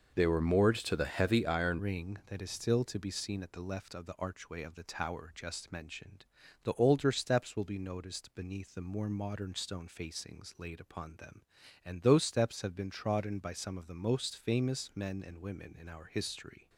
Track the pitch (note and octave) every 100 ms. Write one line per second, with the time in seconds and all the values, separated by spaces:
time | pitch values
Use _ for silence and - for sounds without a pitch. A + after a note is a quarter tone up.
0 | _ - E2+ E2 E2 F2+ G#2 A2+ - E2
1 | D2 - F#2 A2+ F2+ E2 F2 E2+ G2+ F#2
2 | F2 G2+ - G2 F#2+ - - A#2 B2 G2+
3 | G2 - - G2+ F2+ - F2+ F#2+ - F2
4 | F2 - F#2 - - E2+ D#2 F2 E2+ -
5 | E2 E2+ E2+ - F2 - - E2+ D#2 -
6 | - - - _ - - - - B2 C#3+
7 | C#3 - - B2 - - G2 G2 F#2+ F2+
8 | F#2 - - - F2+ G2 F#2 - F2+ G#2
9 | G#2+ G2+ G2+ G2+ F#2+ F#2 - F#2 E2+ -
10 | E2 - - - - - E2+ E2 - -
11 | D#2+ D#2+ E2 - _ _ - - F2 F2+
12 | A#2 D3+ - - A2+ - G2+ F2+ G2 -
13 | A2 G#2+ G#2 G2+ F#2 E2+ - F#2 E2 E2+
14 | G#2 C3 - - - A#2+ B2+ C3 - -
15 | G2 F#2+ F2+ E2+ F#2+ F#2 - E2 E2+ D#2+
16 | D#2+ A2 - - - - _